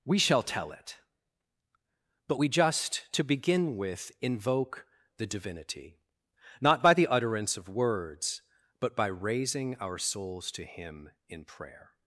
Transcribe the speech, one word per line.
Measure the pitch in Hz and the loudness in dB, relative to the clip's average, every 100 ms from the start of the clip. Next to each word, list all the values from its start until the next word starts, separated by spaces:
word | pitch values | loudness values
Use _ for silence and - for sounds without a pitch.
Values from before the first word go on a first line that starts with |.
We | - 190 | 2 2
shall | - 131 | 4 4
tell | - 110 80 | 2 -4 -6
it. | - - - _ _ _ _ _ _ _ _ _ _ _ _ - | -10 -16 -18 _ _ _ _ _ _ _ _ _ _ _ _ -4
But | 135 | 0
we | 147 | 2
just, | 170 160 - - - - | 4 4 2 -4 -8 -4
to | - | -2
begin | 139 143 175 180 170 104 | 0 2 2 2 2 -2
with, | 98 90 - - | -4 -4 -10 -6
invoke | 127 120 107 131 131 - - _ _ _ | -4 -2 0 0 0 -8 -18 _ _ _
the | 104 | -6
Divinity, | 104 101 85 78 71 69 _ _ _ _ _ - - | -6 -8 -10 -12 -12 -14 _ _ _ _ _ -20 2
not | 143 151 | 4 8
by | 175 | 8
the | 165 165 | 8 6
utterance | 123 117 107 104 - | 4 2 -2 -2 -4
of | 92 | -6
words, | 101 120 104 82 78 - - _ _ _ _ | 0 0 0 -4 -8 -8 -8 _ _ _ _
but | 120 - | -4 0
by | 104 | -2
raising | 90 101 120 131 143 131 127 | -2 -2 -2 -2 -4 -6 -6
our | 98 90 | -8 -6
souls | - 104 95 92 - | -6 -6 -8 -8 -10
to | - 82 | -12 -14
Him | - 85 76 76 _ _ | -12 -12 -14 -18 _ _
in | 82 73 | -16 -16
prayer. | - 71 - - _ | -16 -16 -16 -20 _